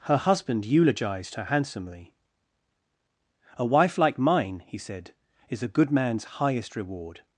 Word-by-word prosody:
Her 145 Hz, -, +3 dB
husband 135 Hz, -, 0 dB
eulogized 115 Hz, -, +1 dB
her -, -, -7 dB
handsomely. 100 Hz, -12 st, -5 dB, 1.4 s
"A 125 Hz, -, -2 dB
wife 150 Hz, +8 st, +4 dB
like 155 Hz, -3 st, +3 dB
mine," 105 Hz, -, +1 dB
he 105 Hz, -, -12 dB
said, 95 Hz, -4 st, -13 dB, 0.4 s
"is -, -, -7 dB
a 120 Hz, -, -3 dB
good 155 Hz, +3 st, +2 dB
man's 125 Hz, -6 st, 0 dB, 0.2 s
highest 130 Hz, -7 st, -2 dB
reward." 90 Hz, -5 st, -10 dB
120 Hz, 140 wpm, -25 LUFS, 95-145 Hz, 1.4 s, wife